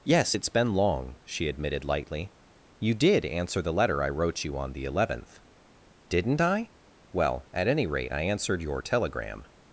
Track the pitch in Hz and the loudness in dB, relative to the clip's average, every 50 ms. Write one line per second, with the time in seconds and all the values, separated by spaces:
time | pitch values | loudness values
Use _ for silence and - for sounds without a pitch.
0 | _ 139 160 165 131 - - 101 - - - 117 120 120 98 92 101 101 78 65 | _ 4 4 4 4 2 0 -2 -2 0 2 2 2 4 4 4 4 4 2 0
1 | 64 64 67 - - - - - 85 73 69 71 76 71 69 69 67 71 73 76 | -4 -8 -10 -14 -14 -12 -4 -2 -2 -2 0 -2 -2 -2 -2 -2 0 0 -2 -2
2 | 71 - 78 76 87 98 - - - - - - - - - - 110 110 117 107 | -2 -4 -6 -6 -8 -8 -12 -20 -20 -20 -20 -20 -20 -20 -10 -2 0 0 2 4
3 | 139 180 208 143 - 69 76 87 87 - - 95 78 82 80 95 113 107 78 71 | 4 4 4 4 0 -2 -2 -2 -4 -2 -2 -2 -2 0 2 2 2 2 2 0
4 | 69 69 71 73 85 85 80 - - 78 71 67 67 65 67 71 67 67 71 92 | 0 0 0 0 0 0 0 -2 -6 -6 -4 -4 -6 -6 -6 -6 -6 -2 0 0
5 | 110 - 64 58 - - - - - - - - - - - - - - - - | 0 0 -2 -8 -8 -16 -20 -20 -20 -20 -20 -20 -20 -20 -20 -20 -20 -20 -20 -20
6 | - - - 87 92 113 143 160 170 175 196 214 233 - - - - - - - | -6 0 0 2 2 2 2 2 2 2 2 0 -4 -8 -14 -20 -20 -20 -20 -20
7 | - - - 92 80 67 62 65 - - - 90 92 110 143 156 117 80 71 67 | -20 -6 0 0 2 2 0 -2 -8 -8 -4 0 0 2 2 2 0 0 -2 -2
8 | 62 62 65 73 80 92 104 101 - - 98 85 82 76 69 65 - - 120 123 | -2 -2 -2 -2 0 0 -2 -2 -2 -2 -2 -2 -2 -4 -4 -4 -2 0 0 0
9 | 101 73 - 62 55 52 52 53 - - - - - - | 0 0 -4 -6 -8 -8 -10 -12 -14 -18 -20 -20 -20 -20